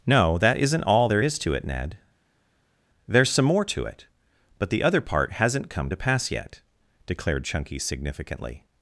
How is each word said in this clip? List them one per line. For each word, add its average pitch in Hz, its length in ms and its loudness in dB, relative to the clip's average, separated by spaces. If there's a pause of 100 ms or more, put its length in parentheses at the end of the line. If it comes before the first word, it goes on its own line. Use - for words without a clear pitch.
"No, 95 340 4
that 117 180 4
isn't 143 260 0
all 113 260 4
there 107 160 2
is 147 180 -2
to 76 160 -2
it, - 100 -4
Ned. 67 320 -6 (1120)
There's 123 240 4
some 139 140 4
more 190 200 2
to - 200 -6
it, - 220 -12 (520)
but 98 120 -4
the 110 120 0
other 175 180 2
part - 320 -2
hasn't 123 360 0
come 69 200 -4
to 87 80 -4
pass 131 340 -2
yet," - 300 -8 (440)
declared 73 400 -2
Chunky 73 320 -6
significantly. 69 880 -8 (180)